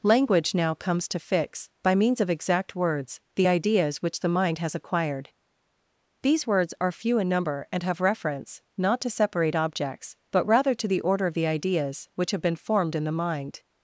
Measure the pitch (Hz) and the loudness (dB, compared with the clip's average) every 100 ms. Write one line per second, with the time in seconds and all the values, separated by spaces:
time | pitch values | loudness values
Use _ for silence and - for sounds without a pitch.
0 | 208 240 269 185 156 180 165 160 - 175 | 6 4 6 2 2 0 0 -2 -2 -2
1 | - 170 - 170 151 - - _ 185 190 | -2 -8 -2 -2 0 -6 -10 _ 2 4
2 | 226 247 180 165 - 180 190 180 180 147 | 2 2 0 -2 0 -2 -2 -2 -2 -2
3 | 131 - _ - 180 180 208 214 151 - | -6 -12 _ 0 2 4 2 2 2 -2
4 | 170 - 190 175 185 160 165 156 - 170 | -4 -2 0 2 0 0 -4 -6 -4 -2
5 | 160 139 139 _ _ _ _ _ _ _ | -2 -4 -8 _ _ _ _ _ _ _
6 | _ _ 269 311 - 196 175 - 185 - | _ _ 0 0 2 2 0 0 -4 -2
7 | 226 240 180 180 170 143 - 180 175 175 | 0 0 2 0 0 -4 -6 -4 -4 0
8 | 185 220 156 139 - - _ - 185 240 | 0 0 -4 -4 -8 -12 _ -2 0 0
9 | 247 - 208 180 160 160 160 - 139 - | -2 0 0 2 0 0 -2 -2 -6 -6
10 | - - _ 185 180 233 277 240 196 190 | -14 -14 _ -2 4 4 4 -2 -2 0
11 | - 190 185 165 160 156 185 175 139 139 | 0 0 0 0 -2 0 0 0 -2 -6
12 | - - 180 180 170 165 - 214 170 156 | -8 -4 -2 0 -2 -2 0 0 0 -2
13 | 156 160 170 151 139 - _ _ | -2 -2 -2 -4 -8 -12 _ _